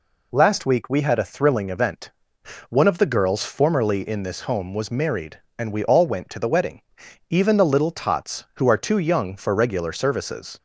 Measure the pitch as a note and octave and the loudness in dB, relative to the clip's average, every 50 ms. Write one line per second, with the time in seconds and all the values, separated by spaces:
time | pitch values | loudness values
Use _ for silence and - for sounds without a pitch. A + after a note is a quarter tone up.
0 | _ _ _ _ _ _ A#2 B2+ D#3 G3 G3+ - - C3+ C3 A#2+ - - C3 D3 | _ _ _ _ _ _ 2 4 4 4 4 0 0 0 0 0 0 -2 -2 -2
1 | C#3+ C#3+ B2+ A2+ G#2 - - - C3+ D3 C3+ A2 G2 F#2+ F#2 F2+ B2 G#2 D#2 _ | 0 0 0 0 -2 -6 -4 0 0 2 2 0 -4 -4 -2 -2 -2 -2 -4 _
2 | - - _ _ _ _ _ _ _ - - - - _ A#2 B2+ D#3+ G3 F3 F3 | -18 -20 _ _ _ _ _ _ _ -20 -20 -20 -16 _ 2 4 4 4 4 2
3 | G#3 D3 A#2 G#2+ F#2+ F#2 G2 G#2+ - - - - C#3 D#3+ E3+ C#3 A2+ G#2 G#2 G2 | -2 0 2 2 2 2 0 -2 -6 -10 0 0 2 2 2 0 0 0 0 -2
4 | F2+ E2 A2 G#2 F#2+ F#2 F2+ - - - B2+ G#2 F2+ F#2 G2 G#2 A2 - A#2+ B2+ | -4 -6 -6 -6 -6 -8 -8 -8 -6 -4 -4 -4 -4 -6 -6 -8 -6 -6 -4 -4
5 | D#3 D#3+ B2 F#2 D#2 D#2 - - _ _ _ - A#2 A2 G2+ G#2+ G#2 - B2+ D#3+ | -2 -2 -4 -6 -6 -10 -16 -20 _ _ _ -8 -8 -6 -4 0 4 4 6 6
6 | F3 D3 G#2+ F#2 F2 _ - A2 - A#2 C#3+ F3+ F3 D#2+ D2 - _ _ _ _ | 4 2 -2 -6 -6 _ -8 -6 -2 0 0 0 -2 -2 -8 -12 _ _ _ _
7 | - - - _ _ _ D#3+ F3 F#3+ G#3 G#3+ G3+ F#3+ D3+ C3+ C#3 D3+ E3+ E3 - | -20 -20 -20 _ _ _ 0 0 2 2 4 4 4 4 4 2 2 0 -4 -4
8 | - A2 E2 C#2+ - - - - - _ _ - C3+ B2 A2 G2 - - G#3+ G#3 | -2 -2 -2 -2 -4 -10 -14 -14 -14 _ _ 0 4 4 4 2 2 -2 0 0
9 | E3 D3+ F3 D3 G#2 F#2 F#2+ - - A2+ G2+ G2+ A#2 B2+ G2 F2 E2+ E2 D#2+ - | 0 0 0 -2 -2 -4 -8 -6 -4 -2 2 2 0 0 0 -4 -4 -4 -6 -2
10 | - C#3 B2+ G#2 - - - A1+ - - - - | -2 -2 -2 -2 -6 -6 -10 -12 -12 -16 -18 -18